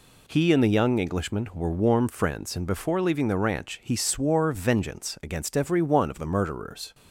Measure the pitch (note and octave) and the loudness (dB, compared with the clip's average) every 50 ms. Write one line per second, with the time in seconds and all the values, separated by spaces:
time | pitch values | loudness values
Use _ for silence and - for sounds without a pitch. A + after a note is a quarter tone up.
0 | _ - - - - - - D3+ E3 F3 D#3+ C#3 B2 G#2+ G#2 G#2+ A2+ B2 B2+ A2+ | _ -20 -20 -20 -20 0 2 2 4 6 6 6 6 4 4 4 4 4 2 2
1 | F#2 E2 F2 F2+ E2 - G2 G#2 A#2 - - E2 E2+ E2+ E2 F2+ G#2 A#2 A#2 A#2 | 0 0 -2 -2 -2 -2 -4 -4 -4 -6 -6 -4 -2 -2 0 2 4 4 4 4
2 | B2 A#2 - - G2+ E2 C#2 G#1 - - - F2 F2+ E2 F#2+ - - D#3 E3+ F#3+ | 2 0 0 -2 -2 -2 -2 -4 -8 -8 -6 -6 -2 -2 -4 -4 -2 -2 -2 0
3 | F#3 F3+ D#3+ D3 C3+ A2 G2 F#2 G#2 A2+ F#2+ C2+ - - - - - - B2 A2 | 0 0 0 0 0 0 0 0 0 0 -2 -2 -6 -10 -14 -14 -4 -4 -2 -2
4 | - - - - C3+ D3+ D#3+ D#3+ D#3 D#3+ C#3 F#2+ F2 A#2+ B2 G#2+ F2 D#2 - - | 0 -2 -2 -2 0 0 2 2 2 0 -2 0 0 2 2 2 2 -2 -6 -10
5 | - - - - - D2+ F2 D#2+ D2 - - C#3+ C#3+ - F3+ F3 E3 C#3 D3 C#3+ | -10 -12 -10 -10 -8 -6 -6 -6 -6 -2 -2 -2 0 2 0 0 2 4 2 2
6 | G2+ D2 C2 - D#2+ D#2+ F2+ G2+ G2 D#2+ C#2+ A#1+ G1+ G1+ - - - - _ - | 2 0 -4 -6 -4 0 0 0 0 0 -4 -8 -10 -12 -12 -14 -16 -16 _ -20
7 | _ - | _ -20